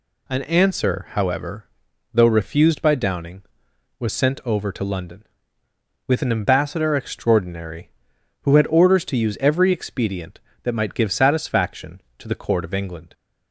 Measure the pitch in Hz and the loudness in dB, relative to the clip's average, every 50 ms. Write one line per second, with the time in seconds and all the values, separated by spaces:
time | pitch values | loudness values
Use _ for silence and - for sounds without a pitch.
0 | _ _ _ _ _ _ 131 135 - - 165 175 190 196 - - - 101 87 - | _ _ _ _ _ _ -6 -6 -4 0 2 2 2 2 0 0 -2 -2 -2 -2
1 | - - - 104 98 90 87 87 87 85 98 107 _ _ _ _ _ _ _ _ | -8 -6 -4 -2 0 0 -2 -4 -6 -8 -10 -10 _ _ _ _ _ _ _ _
2 | _ _ - 117 117 117 110 110 104 - - 143 151 165 156 - - 156 151 131 | _ _ 2 4 4 6 4 2 0 0 2 4 4 4 2 2 0 0 0 2
3 | 110 98 92 85 82 82 90 98 _ _ _ _ _ _ _ _ _ _ _ _ | 0 -2 -2 -4 -8 -10 -14 -16 _ _ _ _ _ _ _ _ _ _ _ _
4 | 123 110 - - 135 131 135 - - 123 110 104 101 101 - - - 98 98 92 | -6 -6 -2 0 -2 -2 -2 -4 -4 -2 -2 -2 -2 -4 -4 -4 -4 -4 -4 -4
5 | 90 87 90 101 _ _ _ _ _ _ _ _ _ _ _ _ _ _ _ _ | -6 -8 -14 -20 _ _ _ _ _ _ _ _ _ _ _ _ _ _ _ _
6 | _ - 127 - 143 123 117 113 104 131 127 139 147 143 - 170 156 156 151 139 | _ -2 -2 0 0 -2 -2 0 2 2 2 2 0 -2 -4 -4 -2 0 -2 -2
7 | - - - - - 117 113 107 92 87 85 82 82 82 80 82 82 _ _ _ | -4 -8 -14 -4 2 4 4 4 2 -2 -10 -10 -10 -10 -12 -12 -14 _ _ _
8 | _ _ _ _ _ _ _ _ _ 143 139 151 147 - 160 165 175 180 190 180 | _ _ _ _ _ _ _ _ _ 4 4 4 4 4 4 4 6 6 4 2
9 | - - 139 120 113 107 104 - 131 143 156 170 185 190 180 175 - - _ - | 0 -2 -2 0 0 0 -2 2 0 0 2 4 2 2 2 -2 -6 -8 _ -2
10 | 117 98 98 90 82 80 - - _ _ _ _ _ 123 117 113 110 101 - - | -2 -2 -2 -6 -8 -12 -16 -20 _ _ _ _ _ -4 -2 -2 -4 -4 0 -2
11 | 113 101 - - 135 139 156 151 - - - 104 92 - - - - 82 85 - | -2 -2 2 2 2 2 2 0 -4 -2 0 0 0 0 -6 -14 -16 -16 -18 -20
12 | _ _ _ _ - 110 107 _ - - 98 87 85 87 98 98 101 92 87 82 | _ _ _ _ -6 -6 -6 _ -2 -2 -2 -2 -2 -4 -4 -4 -4 -6 -10 -12
13 | 82 85 _ _ _ _ _ _ _ _ | -14 -18 _ _ _ _ _ _ _ _